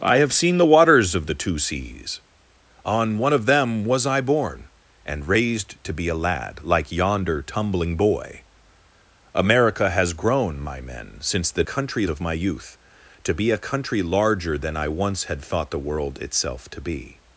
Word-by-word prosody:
"I -, -, +5 dB
have 145 Hz, -2 st, +4 dB
seen 175 Hz, +1 st, +4 dB
the 175 Hz, -, +7 dB
waters 155 Hz, -, +8 dB
of 85 Hz, -5 st, -3 dB
the -, -, -2 dB
two 90 Hz, -6 st, -3 dB
seas! 70 Hz, -4 st, -5 dB, 0.6 s
On 110 Hz, +1 st, 0 dB
one 140 Hz, +5 st, +2 dB
of 140 Hz, -7 st, +2 dB
them 125 Hz, -6 st, +3 dB
was 130 Hz, +3 st, +1 dB
I 135 Hz, 0 st, +2 dB
born, 140 Hz, +2 st, -2 dB, 0.3 s
and 75 Hz, 0 st, -8 dB
raised 115 Hz, -3 st, 0 dB
to -, -, -7 dB
be 85 Hz, -, -5 dB
a 85 Hz, -, -1 dB
lad 85 Hz, -2 st, -3 dB
like 85 Hz, -3 st, 0 dB
yonder 90 Hz, -4 st, -1 dB
tumbling 90 Hz, -6 st, -3 dB
boy. 105 Hz, +3 st, -1 dB, 0.9 s
America 110 Hz, 0 st, +4 dB
has 85 Hz, -1 st, +1 dB
grown, 110 Hz, -, -1 dB
my 70 Hz, -2 st, -10 dB
men, 65 Hz, -1 st, -15 dB
since -, -, 0 dB
the -, -, 0 dB
country 135 Hz, -8 st, -3 dB
of 80 Hz, -4 st, -6 dB
my 85 Hz, -1 st, -3 dB
youth, 85 Hz, +1 st, -5 dB, 0.5 s
to -, -, 0 dB
be 105 Hz, +3 st, -1 dB
a 110 Hz, -, +2 dB
country 135 Hz, -5 st, -3 dB
larger 95 Hz, -2 st, 0 dB
than 75 Hz, +2 st, -6 dB
I 75 Hz, -1 st, -2 dB
once 95 Hz, +4 st, -2 dB
had -, -, -7 dB
thought -, -, -5 dB
the 70 Hz, -, -6 dB
world 75 Hz, -3 st, -5 dB
itself 60 Hz, -, -3 dB
to -, -, -13 dB
be. -, -, -10 dB
95 Hz, 180 wpm, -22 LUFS, 80-120 Hz, 0.9 s, waters